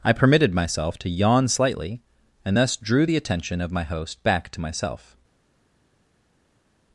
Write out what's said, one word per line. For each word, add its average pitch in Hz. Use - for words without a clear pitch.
I 117
permitted 135
myself 85
to 98
yawn 107
slightly 120
and 98
thus 123
drew 123
the 165
attention 87
of 87
my 90
host 80
back 95
to -
myself. 78